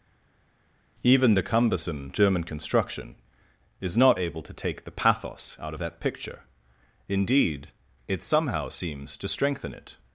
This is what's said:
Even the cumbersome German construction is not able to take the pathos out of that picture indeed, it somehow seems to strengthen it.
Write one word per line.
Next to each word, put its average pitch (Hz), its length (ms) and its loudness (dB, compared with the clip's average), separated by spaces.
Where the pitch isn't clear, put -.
Even 127 300 6
the 95 80 6
cumbersome 90 680 0
German 95 320 4
construction 73 720 -4
is 92 160 -2
not 123 240 6
able 85 240 -2
to - 120 -14
take - 300 -4
the - 80 -12
pathos - 680 -2
out 78 140 -6
of 78 80 -8
that 85 200 -6
picture - 420 -6
indeed, 98 560 0
it 95 160 -2
somehow 107 460 0
seems 71 480 -4
to 101 100 -8
strengthen 135 460 -4
it. - 240 -18